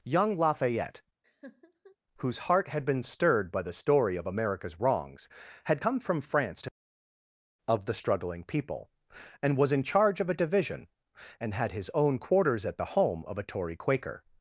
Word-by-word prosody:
Young 200 +5 +2
Lafayette, 150 -8 0 1.1
whose 125 -3 -3
heart 180 0 +2
had 150 -1 -4
been 135 -3 +1
stirred 115 - +2
by 95 - -1
the 90 -1 -8
story 120 -1 +3
of 85 - -7
America's 100 0 -4
wrongs, 70 0 -1 0.4
had 155 0 +1
come 225 - 0
from 185 -9 -1
France 145 -1 -1
to - - -8 1.0
of 110 -3 +1
the - - -2
struggling 85 -1 -2
people, 145 - -5 0.5
and 140 0 +2
was 140 +1 +4
in 135 -2 +3
charge 200 +2 +4
of 195 - 0
a 185 - 0
division, 175 -2 0 0.5
and 115 -3 -5
had 115 +1 -1
his 100 -3 -6
own 145 -3 +3
quarters 185 - +2
at - - -4
the - - -5
home 80 -2 +2
of - - -10
a - - -4
Tory 85 -1 -6
Quaker. 135 -2 -2
140 Hz, 170 wpm, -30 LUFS, 105-165 Hz, 1.1 s, was